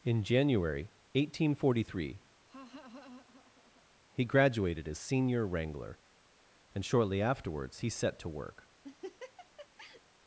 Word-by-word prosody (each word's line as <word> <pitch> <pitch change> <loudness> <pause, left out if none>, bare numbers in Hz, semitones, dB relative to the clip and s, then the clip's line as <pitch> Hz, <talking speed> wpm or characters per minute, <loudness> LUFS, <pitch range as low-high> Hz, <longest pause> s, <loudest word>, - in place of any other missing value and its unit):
In 115 -3 +1
January, 105 - +2 0.2
eighteen 150 +2 +2
forty 130 -6 +2
three, 80 -11 -7 1.9
he 130 - -1
graduated 115 - +3
as 75 +2 -6
Senior 125 +1 +1
Wrangler, 80 -5 -6 0.7
and 100 -1 -5
shortly 105 -6 +2
afterwards 80 - -3
he - - -3
set - - -2
to - - -9
work. - - -12
115 Hz, 100 wpm, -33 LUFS, 85-130 Hz, 1.9 s, graduated